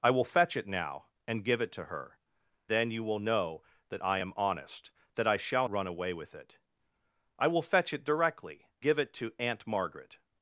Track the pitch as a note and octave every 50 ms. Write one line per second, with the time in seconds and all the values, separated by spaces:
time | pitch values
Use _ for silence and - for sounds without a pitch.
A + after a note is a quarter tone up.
0 | - A#2+ C3 B2+ A#2+ - - F3 F3 F3 - B2 - G2+ G2 F2+ E2+ D2 C#2 D2
1 | - _ _ _ _ - A2+ A2 G2 A#2+ A#2+ A#2 A#2+ - - - F2 - F2 D2
2 | B1+ - - _ _ _ _ _ _ _ _ _ _ - A2 A2+ A#2 A#2 A2+ A2+
3 | A2+ A2 G#2+ G#2 G#2 A2 A2+ G#2+ F2+ E2 D#2+ D#2 _ _ _ _ _ _ F2+ F2+
4 | F#2 F#2 F#2+ F#2+ F#2 F#2+ F#2 G#2 G2+ G2 F#2 D2+ C#2 - - - _ - _ _
5 | _ _ _ - A2+ A2 G#2 G2 - - B2+ B2+ C3 A#2 G2+ G2+ F#2+ F2+ F2 E2+
6 | F2+ F#2 F2 E2 D2+ - - D2+ C2+ _ - _ _ _ _ _ _ _ _ _
7 | _ _ _ _ _ _ _ - C3+ D#3 E3+ E3+ D#3+ - - F#3 E3+ - D3+ C#3
8 | C3 D3 D3+ D#3 E3 D#3+ - - - D#2+ D2 - _ _ _ _ - C#3+ D3+ D3
9 | C#3+ - - - B2 A2+ - - A#2+ A#2+ A#2 A2+ - A2+ A2 G2 F#2 E2 - D2
10 | B1+ _ - _ _ _ _ _